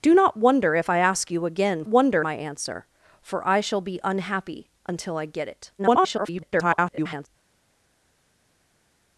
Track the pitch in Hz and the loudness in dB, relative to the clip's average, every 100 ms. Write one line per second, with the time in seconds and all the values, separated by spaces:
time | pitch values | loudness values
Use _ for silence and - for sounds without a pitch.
0 | 294 349 392 214 240 269 185 160 165 175 | 6 6 4 4 4 4 2 0 2 2
1 | 185 190 - 170 170 165 202 170 180 233 | 2 0 -4 -4 -4 -2 -2 -2 2 4
2 | 269 185 156 147 151 147 - 85 - _ | 4 2 0 -4 -10 -10 -10 -10 -14 _
3 | _ _ - 190 - 196 202 202 185 180 | _ _ -8 -4 0 0 0 -4 -4 -6
4 | 185 190 180 196 185 156 - _ - 175 | -4 -4 -4 -6 -6 -14 -16 _ -10 -8
5 | - 160 156 156 139 - - - 196 254 | -6 -6 -6 -8 -8 -12 -20 0 4 4
6 | 370 214 208 175 - 180 170 170 175 - | 2 -2 -6 -8 -4 -2 0 0 -2 -2
7 | 156 151 143 _ _ _ _ _ _ _ | -6 -6 -14 _ _ _ _ _ _ _
8 | _ _ _ _ _ _ _ _ _ _ | _ _ _ _ _ _ _ _ _ _
9 | _ | _